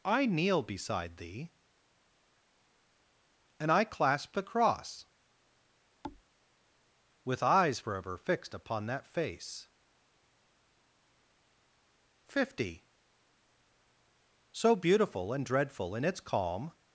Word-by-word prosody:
I 235 +7 +3
kneel 185 -3 +3
beside 90 -3 -5
thee 105 - -12 2.1
and 155 +1 +1
I 205 - +7
clasp 145 -9 +1
the 200 - -1
cross, 225 +2 0 2.2
With 130 -1 -2
eyes 160 - +5
forever 95 -3 -6
fixed - - -3
upon 110 -2 -6
that 135 +3 -4
face, 170 -2 -6 2.6
fifty 255 - -3 1.7
So 230 0 +5
beautiful 180 - +3
and 135 0 -2
dreadful 135 -3 -1
in 130 - -2
its 185 +1 0
calm. 100 - -3
140 Hz, 85 wpm, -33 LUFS, -, 2.6 s, I